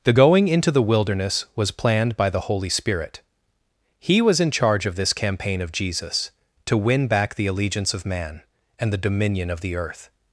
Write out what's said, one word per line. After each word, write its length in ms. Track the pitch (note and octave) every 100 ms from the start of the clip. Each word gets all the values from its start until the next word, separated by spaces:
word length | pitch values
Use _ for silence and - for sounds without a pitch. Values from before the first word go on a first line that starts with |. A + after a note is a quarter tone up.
The 100 | -
going 360 | A#2+ C#3 F#3+ G3+
into 240 | E3 E3
the 120 | C#3
wilderness 640 | A2 A2 G#2+ F#2+ F#2+ - - -
was 160 | G#2
planned 420 | - A#2+ A2 A#2
by 140 | A2 G2
the 120 | F#2+
Holy 280 | - G2+ F#2
Spirit. 520 | - - F2+ D#2 - _ _ _ _ _ _ _ _
He 220 | - G3
was 180 | A#3 E3+
in 140 | E3
charge 340 | - A2+ G#2 G2+
of 80 |
this 180 | F2+ F#2+
campaign 480 | - G#2 F#2+ G2+ F#2+
of 120 | F2
Jesus 580 | - F#2+ E2 E2 - - _ _ _ -
to 100 | A2+
win 320 | G#2 C3 C3
back 260 | G#2 G#2
the 120 | - G2+
allegiance 460 | F#2+ G2+ G#2 F#2+
of 120 | F#2+
man 380 | F#2+ F2+ D#2+ D#2 _ _ _ -
and 140 | A2+
the 40 | G2+
dominion 540 | G2+ G2 G#2 F#2+ F2
of 100 | E2+
the 140 | F#2+
earth. 340 | F2 E2+ - - _ _